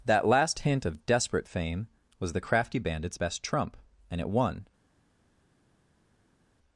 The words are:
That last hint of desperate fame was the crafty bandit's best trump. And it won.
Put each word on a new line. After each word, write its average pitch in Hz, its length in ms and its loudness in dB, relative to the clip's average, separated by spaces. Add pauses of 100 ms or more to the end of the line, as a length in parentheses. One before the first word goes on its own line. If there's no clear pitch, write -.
That 107 200 4
last 135 340 4
hint 139 240 2
of 80 240 -4
desperate 117 420 2
fame 87 420 -4 (320)
was 87 120 -4
the 92 80 0
crafty 120 380 0
bandit's 82 380 -4
best - 280 -4
trump. - 340 -4 (340)
And 85 100 -4
it - 80 -4
won. 101 380 -2 (2000)